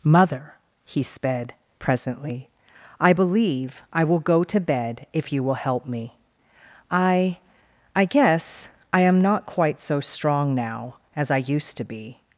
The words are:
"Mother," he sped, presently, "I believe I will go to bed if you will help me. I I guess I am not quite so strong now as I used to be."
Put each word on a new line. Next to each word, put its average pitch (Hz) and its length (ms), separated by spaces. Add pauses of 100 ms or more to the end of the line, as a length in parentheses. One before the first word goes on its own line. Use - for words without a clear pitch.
"Mother," 160 500 (300)
he - 200
sped, 123 500 (240)
presently, 127 720 (500)
"I 180 140
believe 175 680 (120)
I 165 120
will 170 140
go 165 240
to 190 180
bed 123 520
if 156 200
you 135 100
will 131 120
help 127 320
me. 117 280 (760)
I 185 480 (560)
I 196 100
guess 180 640 (240)
I 185 80
am 180 200
not 196 240
quite 151 360
so 147 180
strong 143 560
now 117 420 (200)
as 147 140
I 135 80
used 139 400
to 117 60
be." 110 340 (200)